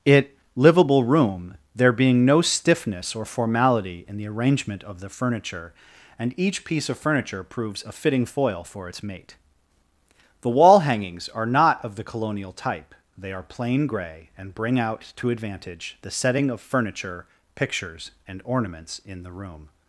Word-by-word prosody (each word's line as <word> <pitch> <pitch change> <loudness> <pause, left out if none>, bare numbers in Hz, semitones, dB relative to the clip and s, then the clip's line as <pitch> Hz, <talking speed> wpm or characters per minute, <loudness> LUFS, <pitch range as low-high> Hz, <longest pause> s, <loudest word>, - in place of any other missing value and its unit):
It 140 -1 +5 0.2
livable 140 -1 +6
room, 100 - +1 0.2
there 125 +2 +5
being 125 0 +4
no 145 +5 +6
stiffness 115 - 0
or 110 - -7
formality 115 -6 0
in 100 - -11
the 105 0 -9
arrangement 110 -2 -2
of 100 -4 -15
the 100 +1 -14
furniture, 120 0 -6 0.4
and 120 +2 -5
each 190 +2 -2
piece 155 -4 -3
of - - -4
furniture 125 -10 -2
proves 105 +1 -8
a 110 - -14
fitting 130 +1 0
foil 115 -8 -3
for 90 +1 -14
its 90 - -13
mate. 95 -5 -13 1.1
The 120 - -3
wall 175 +11 +9
hangings 100 - -4
are 110 0 -3
not 140 +6 +3
of 110 -5 -10
the 110 - -11
Colonial 105 -5 -8
type; - - -8 0.2
they 95 0 -11
are 95 0 -11
plain 130 +4 -2
gray 85 -8 -9
and 95 -1 -16
bring 115 +3 -1
out 110 -1 -5
to 120 -1 -2
advantage 95 -7 -10
the - - -14
setting 135 +2 0
of 120 - -8
furniture, 95 -8 -5 0.3
pictures, - - -5
and 95 0 -14
ornaments 90 -11 -5
in 95 -3 -15
the 90 0 -17
room. 85 -6 -16
115 Hz, 165 wpm, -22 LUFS, 95-130 Hz, 1.1 s, wall